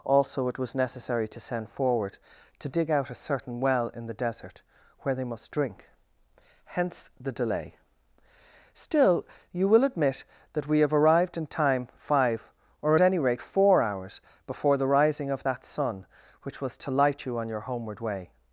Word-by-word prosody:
Also 135 Hz, -1 st, +3 dB
it 125 Hz, -, -4 dB
was 130 Hz, -2 st, -2 dB
necessary 125 Hz, -3 st, -1 dB
to 115 Hz, -, -10 dB
send 115 Hz, -1 st, -4 dB
forward 115 Hz, -6 st, -1 dB, 0.4 s
to 145 Hz, -, -5 dB
dig 165 Hz, +3 st, -1 dB
out 140 Hz, -3 st, +1 dB
a 125 Hz, -, -9 dB
certain 130 Hz, -4 st, -3 dB
well 130 Hz, -3 st, +2 dB
in 115 Hz, -, -11 dB
the 115 Hz, -, -7 dB
desert 115 Hz, 0 st, -6 dB, 0.4 s
where 135 Hz, -1 st, -1 dB
they 130 Hz, -, -4 dB
must 120 Hz, -3 st, -7 dB
drink. 135 Hz, -9 st, -4 dB, 0.8 s
Hence 180 Hz, 0 st, -3 dB
the -, -, -5 dB
delay. -, -, -3 dB, 1.0 s
Still, 275 Hz, -, +3 dB, 0.3 s
you 185 Hz, +2 st, +1 dB
will 225 Hz, +4 st, +7 dB
admit 155 Hz, -, +1 dB, 0.3 s
that 150 Hz, -2 st, -3 dB
we 150 Hz, 0 st, +3 dB
have 150 Hz, 0 st, +4 dB
arrived 165 Hz, +4 st, +5 dB
in 160 Hz, -2 st, -4 dB
time, 135 Hz, -5 st, +1 dB
five, 125 Hz, -6 st, 0 dB, 0.3 s
or 155 Hz, +1 st, +4 dB
any 185 Hz, 0 st, +5 dB
rate 125 Hz, -5 st, +1 dB
four 195 Hz, -1 st, +5 dB
hours 95 Hz, -3 st, -4 dB, 0.3 s
before 140 Hz, -1 st, +2 dB
the 135 Hz, -1 st, 0 dB
rising 145 Hz, 0 st, +3 dB
of 135 Hz, -, -3 dB
that 130 Hz, -2 st, -3 dB
sun 115 Hz, -, -1 dB, 0.4 s
which -, -, -9 dB
was -, -, -4 dB
to 140 Hz, -, -4 dB
light 140 Hz, +1 st, +2 dB
you 120 Hz, -2 st, -3 dB
on 115 Hz, -1 st, -4 dB
your 110 Hz, -1 st, -5 dB
homeward 115 Hz, -4 st, -7 dB
way." 100 Hz, -, -6 dB
135 Hz, 175 wpm, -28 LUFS, 120-150 Hz, 1.0 s, will